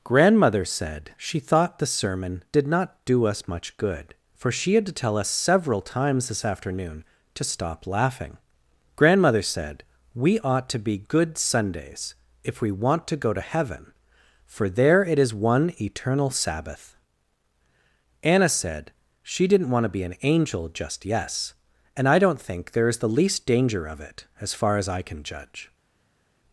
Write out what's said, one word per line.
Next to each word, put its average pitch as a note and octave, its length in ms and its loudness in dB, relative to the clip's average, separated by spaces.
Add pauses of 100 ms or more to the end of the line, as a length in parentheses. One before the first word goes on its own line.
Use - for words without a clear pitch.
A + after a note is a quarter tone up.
Grandmother C#3 600 6
said D#2 500 -8
she - 240 -6
thought E3 400 2
the D3+ 60 0
sermon F#2+ 640 -4
did C#3+ 160 4
not E3+ 280 -2 (100)
do B2 200 4
us G#2 220 -2
much E2+ 300 -8
good G2 360 -6 (240)
for B2+ 120 -2
she F3 240 -2
had A3 120 4
to F3+ 60 -8
tell A2 260 -2
us G2 100 -2
several D#3 540 0
times C3 480 -2
this A2 160 -6
afternoon F#2 580 -6 (300)
to - 100 -8
stop - 420 -8
laughing. G2+ 520 -4 (580)
Grandmother D3+ 460 6
said D2+ 420 -6 (300)
we E3+ 260 2
ought C3 300 -2
to A#2+ 80 -6
be G#2 260 -4
good D#3+ 320 0
Sundays E2+ 760 -4 (280)
if - 200 -6
we G#2+ 100 0
want B2 360 -2
to D#3 100 -4
go A2+ 160 -2
to F#2+ 80 -4
heaven, C3+ 460 -6 (580)
for G2+ 240 -4
there D3 340 4
it E3 140 0
is B2+ 160 2
one A#2+ 460 2
eternal C3 500 -2
Sabbath. D#2 680 -8 (1300)
Anna F3 240 4
said D#2 440 -4 (300)
she - 240 0
didn't F#3 240 4
want A#2+ 140 2
to G#2+ 60 0
be F#2+ 120 -4
an F2+ 200 -8
angel C3+ 480 0
just - 340 -10
yes F#2+ 500 -4 (400)
and C3+ 140 0
I D3+ 100 6
don't F#3 220 2
think - 320 -10
there A#2 160 2
is A#2 100 0
the A#2 120 -2
least - 340 0
danger A#2 420 0
of D2+ 140 -12
it, - 240 -18 (160)
as G2+ 140 -8
far G#2 240 0
as F#2+ 100 -2
I F#2 140 -6
can D2 200 -12
judge. - 480 -16 (840)